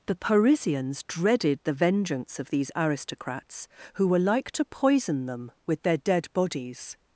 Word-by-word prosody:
The 200 - 0
Parisians 180 - +2
dreaded 175 - +1
the 155 - -1
vengeance 175 -5 0
of 140 - -7
these 140 -2 -1
aristocrats 155 -4 -4 0.3
who 195 -1 +2
were 180 -1 +4
like 210 +8 +1
to 305 - -1
poison 250 - +1
them 120 -1 -9
with 160 -2 -2
their 170 -3 +3
dead 170 +1 0
bodies. 145 -10 -4
170 Hz, 150 wpm, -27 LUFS, 140-200 Hz, 0.3 s, were